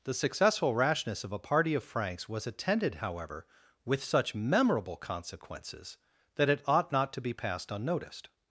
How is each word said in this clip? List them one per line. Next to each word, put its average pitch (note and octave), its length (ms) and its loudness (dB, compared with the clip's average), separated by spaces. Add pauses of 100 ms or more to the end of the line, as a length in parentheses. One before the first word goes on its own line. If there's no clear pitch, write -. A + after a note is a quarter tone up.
The C3 120 -4
successful E3+ 580 2
rashness B2+ 500 0
of G2 80 -8
a G2+ 80 -4
party D#3 360 2
of B2 80 0
Franks F#2 440 -4
was A2 200 -6
attended, F#3 480 0
however, E2 500 -6 (400)
with C3+ 180 0
such - 300 2
memorable A#2 640 2
consequences, - 1000 -10 (360)
that C#3+ 140 4
it C#3+ 180 2
ought D#3 240 4
not C3+ 220 2
to C#3 80 -8
be A#2+ 120 -2
passed F#2+ 380 -4
unnoticed. B2 580 -4 (220)